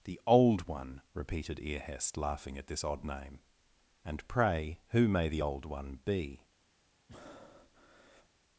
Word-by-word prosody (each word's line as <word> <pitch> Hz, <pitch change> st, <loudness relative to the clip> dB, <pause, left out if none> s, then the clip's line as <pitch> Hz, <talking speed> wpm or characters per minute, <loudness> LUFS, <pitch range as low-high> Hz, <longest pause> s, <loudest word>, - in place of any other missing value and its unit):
"The 90 Hz, -3 st, -10 dB
Old 115 Hz, -7 st, +8 dB
One!" 70 Hz, -4 st, -9 dB
repeated -, -, -6 dB
Earhest, 75 Hz, -1 st, -4 dB
laughing 75 Hz, -2 st, -5 dB
at 70 Hz, -, -11 dB
this -, -, -4 dB
odd 75 Hz, -1 st, -4 dB
name. 70 Hz, -2 st, -10 dB, 0.6 s
"And, -, -, -8 dB
pray, 80 Hz, +1 st, +1 dB
who 120 Hz, -1 st, +6 dB
may 85 Hz, -5 st, +3 dB
the 80 Hz, 0 st, -2 dB
Old 70 Hz, -1 st, -3 dB
One 70 Hz, -3 st, -10 dB
be?" 85 Hz, -10 st, -3 dB
75 Hz, 125 wpm, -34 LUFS, 70-85 Hz, 0.6 s, Old